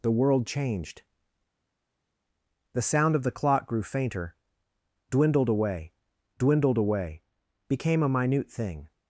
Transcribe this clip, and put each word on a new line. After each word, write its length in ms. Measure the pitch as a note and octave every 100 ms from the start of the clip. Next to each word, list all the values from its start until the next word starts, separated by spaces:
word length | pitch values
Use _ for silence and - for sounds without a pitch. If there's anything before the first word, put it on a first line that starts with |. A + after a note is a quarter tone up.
The 100 | A#2
world 360 | A2+ C3+ C3+ A#2
changed. 560 | C#3 C#3 G2+ D#2 - _ _ _ _ _ _ _ _ _ _ _ _ _ _ _ _ _
The 80 | B2+
sound 340 | - D3+ D#3+
of 80 | D3+
the 80 | B2+
clock 360 | - C#3+ C3+ -
grew 160 | A2+
fainter, 520 | G2+ C3+ C3 F#2+ E2+ _ _ _ _ _ _ _ _
Dwindled 380 | B2+ D#3 C#3+ A#2+
away 440 | G#2+ G#2+ F2 D#2+ _ _ _ _ _
Dwindled 380 | B2+ D3+ C#3 A2+
away, 460 | G#2 G#2 E2+ D#2 _ _ _ _ _
became 340 | C3+ D#3+ E3
a 60 | D3
minute 420 | C3 B2+ C#3 -
thing. 380 | - G#2+ D#2 D2 _